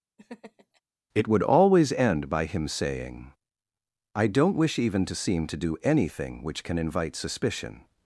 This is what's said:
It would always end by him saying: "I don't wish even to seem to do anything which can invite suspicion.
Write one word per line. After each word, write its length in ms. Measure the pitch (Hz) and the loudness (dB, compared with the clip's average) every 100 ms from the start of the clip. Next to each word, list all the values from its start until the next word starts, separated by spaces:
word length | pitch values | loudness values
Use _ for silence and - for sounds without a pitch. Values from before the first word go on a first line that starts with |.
| _ _ 208 233 220 _ _ _ _ _ _ | _ _ -20 -20 -20 _ _ _ _ _ _
It 140 | 107 110 | -2 2
would 160 | 107 | 2
always 480 | - 139 196 185 143 | 4 6 6 6 4
end 380 | - 123 78 71 | 2 2 2 0
by 160 | 80 | -2
him 240 | 80 80 76 | -2 -2 -4
saying: 640 | - 71 65 62 60 64 _ _ _ _ _ _ _ _ | -2 -4 -4 -8 -12 -18 _ _ _ _ _ _ _ _
"I 120 | 104 107 | -2 0
don't 280 | 127 175 | 2 2
wish 240 | - 160 - | 2 0 0
even 240 | 117 95 90 | 0 0 -2
to 80 | |
seem 300 | 85 - 87 78 | -2 -2 -2 -2
to 100 | 78 | -4
do 180 | 82 78 | -4 -2
anything 580 | 131 151 82 - 69 60 | 0 2 0 -4 -10 -8
which 220 | 71 78 | -8 -8
can 140 | - 85 | -4 -2
invite 400 | 82 87 82 - | 0 -2 -4 -6
suspicion. 680 | 80 - 120 - - 58 _ _ | -8 -4 -4 -4 -12 -14 _ _